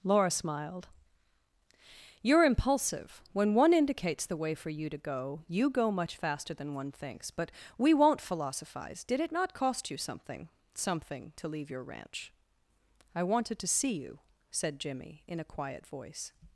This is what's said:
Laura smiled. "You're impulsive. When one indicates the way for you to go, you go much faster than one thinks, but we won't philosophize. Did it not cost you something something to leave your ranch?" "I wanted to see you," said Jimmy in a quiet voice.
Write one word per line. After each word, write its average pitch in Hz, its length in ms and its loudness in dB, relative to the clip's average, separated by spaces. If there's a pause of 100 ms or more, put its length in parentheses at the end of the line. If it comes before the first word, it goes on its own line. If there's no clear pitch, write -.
Laura 196 280 4
smiled. 160 560 -4 (1400)
"You're 302 200 8
impulsive. - 760 2 (120)
When 208 200 4
one 277 180 8
indicates 277 540 2
the 170 120 -4
way 156 180 -2
for 160 160 -8
you 156 180 -4
to 147 80 -8
go, 139 500 -6
you 208 220 2
go 233 220 2
much 175 260 -2
faster 151 380 -4
than 143 180 -8
one 139 180 -6
thinks, - 380 -12
but - 220 -6 (260)
we 294 160 6
won't 294 260 6
philosophize. - 840 -8
Did 262 160 0
it 320 120 -2
not 359 220 -2
cost - 380 -2
you 139 60 -6
something - 520 -10 (240)
something 156 600 -6
to - 120 -10
leave 151 220 -8
your 127 140 -8
ranch?" - 500 -12 (800)
"I 170 80 -2
wanted 220 380 0
to 185 80 -6
see 269 260 0
you," - 280 -8 (280)
said 147 300 -4
Jimmy 147 480 -10
in 170 120 -6
a 156 120 -10
quiet - 340 -8
voice. - 480 -12 (220)